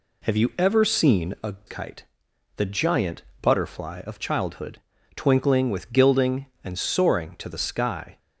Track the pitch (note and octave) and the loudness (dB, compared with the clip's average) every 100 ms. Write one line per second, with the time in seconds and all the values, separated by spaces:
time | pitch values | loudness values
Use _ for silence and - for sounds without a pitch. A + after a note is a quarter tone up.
0 | _ _ - G#2 A#2 - F#3 A3 G#3+ - | _ _ -2 2 0 2 2 2 2 2
1 | D#3 G2 E2 - A2 F#2+ _ - E2 - | 4 4 0 -6 -8 -10 _ -10 -10 -12
2 | _ _ _ _ _ - G2+ G2+ E3 E3 | _ _ _ _ _ -6 -4 -2 0 0
3 | F2+ - - _ - A#2 E2 - E2 F2+ | -2 -4 -16 _ 0 0 -2 -8 -10 -10
4 | G2+ - - D3 F2+ - - - _ _ | -12 -10 -4 -2 -2 -6 -12 -12 _ _
5 | _ - C#3+ C3 C#3 C3 C3 F#2+ - B2 | _ -2 2 4 4 2 2 -2 0 4
6 | C3+ C3+ C3 C3 C#3 _ - F#2 - - | 6 6 2 -2 -8 _ -8 -6 -4 2
7 | F#3 G2 E2 F2+ F#2+ D#2+ - - A#2+ F2 | 2 2 -2 -12 -12 -8 -6 -2 -4 -4
8 | - - _ _ | -12 -20 _ _